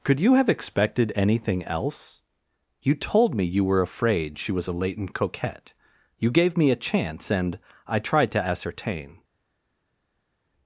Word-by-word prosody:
Could 140 -1 +2
you 230 +10 +6
have 260 -3 +5
expected 110 -2 +1
anything 105 -2 +1
else? - - -6 0.6
You 145 - +2
told 220 +9 +2
me 95 - 0
you 95 +2 +1
were 95 0 +3
afraid 85 -5 -1
she 110 - -3
was 90 -2 -3
a 90 - -3
latent 95 +2 -4
coquette. - - -5 0.4
You 115 - +1
gave 170 +5 +3
me 155 -5 +5
a 125 - +3
chance, 85 -8 -3
and 90 -4 -1 0.3
I - - 0
tried - - +2
to - - +1
ascertain." 70 -2 -5
105 Hz, 150 wpm, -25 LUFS, 90-135 Hz, 0.6 s, you